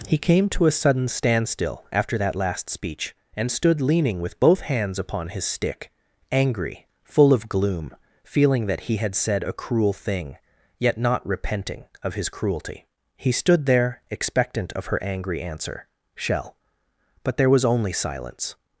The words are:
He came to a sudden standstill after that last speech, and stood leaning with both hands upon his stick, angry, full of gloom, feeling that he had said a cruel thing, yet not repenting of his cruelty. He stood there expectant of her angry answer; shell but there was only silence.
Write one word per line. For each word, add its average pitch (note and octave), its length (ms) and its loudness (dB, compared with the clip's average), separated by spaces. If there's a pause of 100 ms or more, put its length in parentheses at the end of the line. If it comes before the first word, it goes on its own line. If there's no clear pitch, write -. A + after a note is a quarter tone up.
He D#3 100 2
came F#3 320 4
to - 160 2
a D#3 60 6
sudden C3 360 2
standstill A2+ 840 -2
after G#2+ 260 0
that G2 180 0
last F#2 340 -4
speech, - 460 -8 (200)
and A#2+ 160 -2
stood E3 300 2
leaning C3+ 380 2
with F2 200 -4
both E3 220 6
hands G#2 380 -4
upon F2 300 -6
his F#2 160 -6
stick, - 460 -6 (400)
angry, B2 560 -2 (160)
full C#3+ 300 6
of A2+ 140 0
gloom, F#2+ 480 -2 (280)
feeling C3+ 420 2
that F#2+ 160 -4
he A2+ 160 -2
had G2+ 180 -4
said G2+ 280 -2
a F#2 100 -6
cruel A2 400 0
thing, E2+ 440 -6 (420)
yet A#2+ 180 0
not B2 280 0
repenting - 600 -4 (180)
of F#2 120 -4
his G2+ 140 -4
cruelty. - 560 -6 (300)
He - 160 -2
stood E3 340 2
there B2 440 2
expectant - 640 -2
of - 140 -8
her - 160 -2
angry F#2+ 380 -4
answer; - 460 -8 (280)
shell - 400 -4 (680)
but B2+ 140 -4
there C3 120 4
was C3 140 6
only A#2 300 2
silence. C2+ 640 -6 (240)